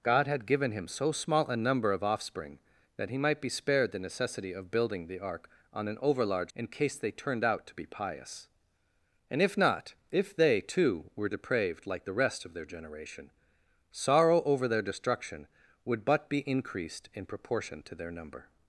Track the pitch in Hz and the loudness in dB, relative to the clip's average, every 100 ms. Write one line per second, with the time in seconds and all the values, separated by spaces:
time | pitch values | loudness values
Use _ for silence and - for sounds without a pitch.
0 | 120 123 143 143 104 139 135 104 87 - | 4 4 4 -2 2 2 2 -2 -8 -2
1 | 147 147 - 156 147 117 117 131 110 95 | -2 0 2 2 2 0 2 2 2 2
2 | 101 107 - - 73 73 _ _ _ - | 2 0 -2 -8 -10 -14 _ _ _ -8
3 | 101 131 147 147 131 - - 139 117 98 | -4 0 0 0 -2 -2 2 2 2 -2
4 | 92 - 123 - 95 90 92 113 117 98 | -6 -4 -4 -4 -6 -6 -2 0 0 -2
5 | 82 92 95 85 - _ _ - 107 110 | -6 -6 -6 -8 -12 _ _ -6 -4 0
6 | 139 131 107 92 87 - 117 - 143 - | 0 2 2 2 -2 -6 -8 -2 -2 0
7 | 110 - - 120 117 101 - - 78 - | -6 -4 -4 0 2 0 -6 -14 -12 -6
8 | 98 71 - - - _ _ _ _ _ | -6 -6 -12 -16 -18 _ _ _ _ _
9 | _ _ _ 131 190 - 165 87 - - | _ _ _ 0 2 4 4 2 -6 -20
10 | _ 175 190 - 160 107 - - 156 85 | _ -2 0 4 4 4 0 2 2 2
11 | 78 - 104 104 - 123 95 80 101 92 | -6 -4 -4 -4 0 2 2 -2 -6 -6
12 | - 98 131 - 87 85 78 85 80 76 | -4 0 0 0 -12 -12 -10 -10 -12 -12
13 | 78 - 71 _ _ _ _ _ _ - | -12 -12 -16 _ _ _ _ _ _ -4
14 | - 147 165 170 147 139 127 110 98 - | 4 6 8 6 4 2 2 2 0 -4
15 | - 117 - 76 73 _ _ _ - 113 | -2 -2 -4 -12 -14 _ _ _ -4 0
16 | 101 147 - 143 139 131 - 98 82 - | 2 2 2 -4 0 -2 -2 -8 -8 -10
17 | - 107 92 - - 113 - 76 - 82 | -12 -12 -10 -12 -4 -4 -4 -12 -14 -10
18 | 85 85 78 65 - _ | -8 -8 -10 -14 -16 _